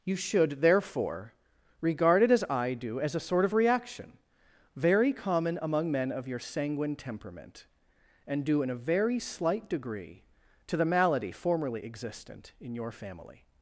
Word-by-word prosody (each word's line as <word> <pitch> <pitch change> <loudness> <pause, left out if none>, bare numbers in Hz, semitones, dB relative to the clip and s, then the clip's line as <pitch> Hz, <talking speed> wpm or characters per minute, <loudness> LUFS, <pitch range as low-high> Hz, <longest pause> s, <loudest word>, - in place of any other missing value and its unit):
You 190 - -2
should, 170 -7 +1
therefore, 195 - +2 0.5
regard 165 +4 +4
it 245 - +5
as 240 -5 +6
I 125 -2 -1
do 120 0 -7
as 150 +3 -3
a - - 0
sort 180 +3 +1
of 200 +2 -2
reaction, 245 +2 +1 0.6
very 205 +11 +4
common 170 -8 -2
among 155 0 -1
men 130 -1 -1
of 130 0 -7
your 125 -2 -6
sanguine 150 0 -4
temperament, 110 -9 -13 0.6
and 140 0 -3
due 150 0 +2
in 130 - -3
a 125 - -4
very 200 - 0
slight 205 0 -3
degree 110 - -8 0.4
to - - -3
the 165 - +2
malady 175 -5 +2
formerly 155 -10 -2
existent 115 -1 -13
in 120 - -10
your 115 0 -7
family. 95 -7 -15
160 Hz, 160 wpm, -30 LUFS, 130-185 Hz, 0.6 s, as